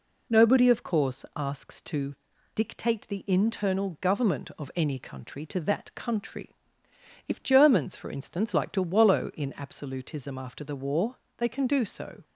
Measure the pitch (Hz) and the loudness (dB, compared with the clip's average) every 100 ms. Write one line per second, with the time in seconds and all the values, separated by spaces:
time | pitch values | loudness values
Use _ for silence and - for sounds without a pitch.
0 | _ _ _ 220 226 254 247 233 - 160 | _ _ _ 6 6 6 6 4 2 0
1 | 135 - - - 143 143 - - - 147 | 0 -4 -10 -6 -4 -6 -12 -14 -6 -4
2 | 139 143 _ _ _ - 220 - 240 226 | -4 -8 _ _ _ -4 -4 -2 -2 -2
3 | - 202 - 185 220 - 202 190 196 160 | -4 -8 0 2 2 0 -2 0 -4 -2
4 | 180 202 233 135 - - 143 - 151 131 | -2 2 0 0 -6 -10 -6 -2 -2 -2
5 | - 135 123 139 156 185 156 185 - - | -8 -12 -10 -12 -6 -4 -2 -4 -4 -10
6 | - 220 - - - _ _ _ _ _ | -4 -4 -4 -14 -14 _ _ _ _ _
7 | - - - - - 262 294 202 127 - | -20 -20 -8 -8 4 6 8 6 0 -10
8 | - 139 - 175 226 160 - - 175 196 | -8 -8 -6 -4 0 0 0 -2 0 4
9 | 220 139 127 - 139 - 139 - 135 131 | 6 6 0 -4 -6 -6 -10 -8 -8 -6
10 | - 147 139 131 131 - 143 139 135 147 | -6 -8 -8 -10 -10 -10 -8 -6 -2 0
11 | 226 - _ _ 240 - 262 277 214 - | 0 -6 _ _ -4 0 0 2 0 -6
12 | - - - | -10 -12 -18